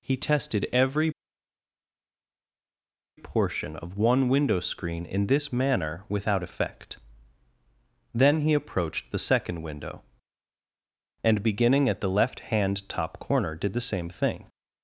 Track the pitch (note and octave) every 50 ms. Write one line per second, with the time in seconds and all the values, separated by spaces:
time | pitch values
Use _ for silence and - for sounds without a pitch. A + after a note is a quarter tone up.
0 | _ - C3 B2+ - - D3+ C#3+ - - - G2+ G2 - - B2+ C3 C3+ C3+ D3+
1 | D#3+ D#3+ D#3 _ _ _ _ _ _ _ _ _ _ _ _ _ _ _ _ _
2 | _ _ _ _ _ _ _ _ _ _ _ _ _ _ _ _ _ _ _ _
3 | _ _ _ - - - - A2+ G2+ F2 - - - D#2 D#2 - - F2 F#2+ G2
4 | G#2+ A#2 B2 C3+ C3 B2 C3 C#3+ D3 B2 G#2 F2+ - - - - - E2+ E2+ E2+
5 | F2 - - G2+ G2+ G2+ C3+ D3 - - B2 A#2+ C3 C#3 C3 F#2+ D#2+ D#2 D#2 F2+
6 | - - G#2 G2+ - G#2+ G2+ F#2 E2+ - - - F#2 - - - - _ - -
7 | - - - - - _ _ _ _ _ _ _ _ _ _ _ _ _ _ _
8 | _ _ - A2+ C3 C#3+ D3+ D#3+ C#3+ D#3 D3+ C#3+ - - - F#2+ E2+ D#2 - -
9 | - - - G2 - - C3 A#2+ - - F2+ E2 D#2+ D#2+ D2+ D2 E2 E2 - -
10 | _ _ _ _ _ _ _ _ _ _ _ _ _ _ _ _ _ _ _ _
11 | _ _ _ _ - A2+ A2 G#2 G2 A#2 G2+ G#2+ A#2 A#2+ C3 C#3+ C#3+ A#2+ G2 -
12 | - F#2+ F#2+ G2+ A2+ B2 - - - - A2+ G#2+ G2+ F#2+ G2 - - - - -
13 | E2 D#2+ - - - - C3+ C3 G2+ D#2+ D#2+ D#2+ - G2 G2+ A#2+ - - G#2+ F#2
14 | E2+ E2+ - - C#3+ B2+ F2 F2 - - _ _ _ _ _ _